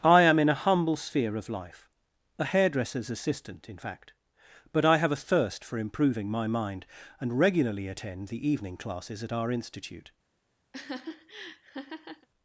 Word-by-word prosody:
I 175 +2 +10
am 160 -2 +8
in 150 0 +5
a 150 - +4
humble 170 0 +2
sphere 135 -8 -2
of 110 +1 -7
life 90 -6 -10 0.5
a - - 0
hairdresser's 135 - +1
assistant, 115 - -6
in - - -13
fact; - - -12 0.6
but 155 0 +2
I 160 +1 +8
have 165 -1 +1
a 145 - 0
thirst - - 0
for 120 - -8
improving 110 -1 -1
my 115 0 -2
mind, 105 -5 -4 0.3
and 120 0 -4
regularly 130 - +2
attend 95 +1 -10
the 115 +6 -7
evening 100 -11 -2
classes 100 +6 -9
at 115 - -9
our 115 +1 -2
institute. 120 -2 -8
120 Hz, 150 wpm, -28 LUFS, 105-155 Hz, 0.6 s, I